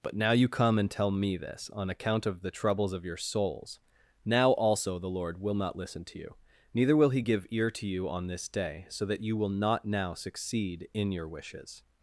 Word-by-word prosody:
But -, -, -6 dB
now 110 Hz, +2 st, +3 dB
you 125 Hz, +2 st, +7 dB
come 115 Hz, -3 st, +4 dB
and 100 Hz, -1 st, +2 dB
tell 100 Hz, -1 st, 0 dB
me 100 Hz, -1 st, 0 dB
this -, -, -10 dB
on 100 Hz, -2 st, -4 dB
account 110 Hz, +3 st, -1 dB
of 95 Hz, -5 st, -3 dB
the 95 Hz, -1 st, -5 dB
troubles 100 Hz, -1 st, 0 dB
of 90 Hz, -1 st, -7 dB
your 85 Hz, -1 st, -7 dB
souls, 100 Hz, 0 st, -3 dB, 0.5 s
now 125 Hz, +4 st, +6 dB
also 105 Hz, -6 st, +2 dB
the 95 Hz, -, -7 dB
Lord 90 Hz, -1 st, -5 dB
will 105 Hz, +1 st, -2 dB
not 100 Hz, -3 st, -2 dB
listen -, -, -9 dB
to -, -, -13 dB
you, -, -, -13 dB, 0.4 s
neither 130 Hz, +6 st, +5 dB
will 150 Hz, -2 st, +8 dB
he 130 Hz, -1 st, +1 dB
give 115 Hz, -6 st, +1 dB
ear 115 Hz, 0 st, +1 dB
to 105 Hz, -1 st, -7 dB
you 95 Hz, -1 st, -3 dB
on 90 Hz, 0 st, -5 dB
this 90 Hz, -1 st, -6 dB
day, 80 Hz, +5 st, -4 dB
so 105 Hz, -, -4 dB
that 105 Hz, 0 st, -2 dB
you 110 Hz, 0 st, -2 dB
will 105 Hz, -1 st, 0 dB
not 105 Hz, +3 st, +1 dB
now 100 Hz, -4 st, -1 dB
succeed 95 Hz, -1 st, -5 dB
in 105 Hz, -2 st, -1 dB
your 85 Hz, -4 st, -5 dB
wishes. 80 Hz, -6 st, -13 dB
100 Hz, 225 wpm, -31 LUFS, 95-110 Hz, 0.5 s, will